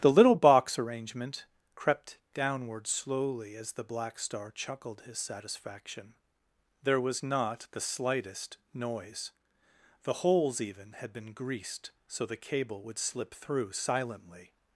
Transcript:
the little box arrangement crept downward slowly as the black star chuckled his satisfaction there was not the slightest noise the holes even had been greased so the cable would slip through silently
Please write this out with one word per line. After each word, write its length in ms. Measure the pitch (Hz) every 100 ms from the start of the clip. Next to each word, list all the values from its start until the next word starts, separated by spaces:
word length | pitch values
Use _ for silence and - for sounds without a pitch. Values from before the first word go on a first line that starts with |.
the 100 | 143
little 240 | 147 247
box 440 | 196 147 131 - -
arrangement 640 | 117 117 113 123 123 - - _ _
crept 420 | - - 147 - - _
downward 540 | - 139 135 120 110 110
slowly 680 | - 135 135 139 123 104
as 180 | 107 113
the 100 | -
black 340 | 110 117 113 -
star 320 | - 110 104
chuckled 520 | - - 135 123 101
his 180 | 123 113
satisfaction 960 | - 107 107 - - 101 - - 104 - _ _ _ _ _ _
there 180 | 139 135
was 220 | 127 123
not 460 | 135 139 110 117 -
the 60 | 110
slightest 800 | - - 127 131 101 98 - - _
noise 580 | 127 120 113 95 107 - _ _ _ _ _ _ _
the 120 | -
holes 460 | - 180 180 147 123
even 340 | 107 98 101
had 200 | - 117
been 200 | 110 110
greased 580 | 107 127 123 90 - - _ _
so 180 | -
the 100 | 117
cable 460 | 113 - 143 120 101
would 160 | 110 110
slip 380 | - 123 -
through 380 | - - 139 104
silently 800 | - - 127 123 101 92 87 90 _ _